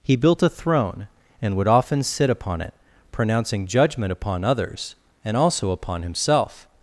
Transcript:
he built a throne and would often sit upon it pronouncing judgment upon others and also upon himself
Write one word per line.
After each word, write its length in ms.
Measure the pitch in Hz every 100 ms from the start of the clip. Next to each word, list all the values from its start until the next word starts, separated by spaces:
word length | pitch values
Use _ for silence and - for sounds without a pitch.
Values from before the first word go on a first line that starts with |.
he 120 | -
built 280 | 127 151 175
a 60 | 175
throne 580 | - 165 156 101 - 101 _ _ _
and 160 | 107 95
would 100 | 98
often 360 | 120 - 143
sit 260 | 135 - 135
upon 320 | 117 104 85
it 120 | 82 _ _ _ _
pronouncing 560 | - 110 113 113 104 95
judgment 440 | 117 151 131 98
upon 320 | 90 107 90
others 520 | 98 127 90 - - - _ _
and 100 | 110
also 360 | 113 147 - 98
upon 320 | 90 - 87
himself 680 | 85 85 - 147 - - - _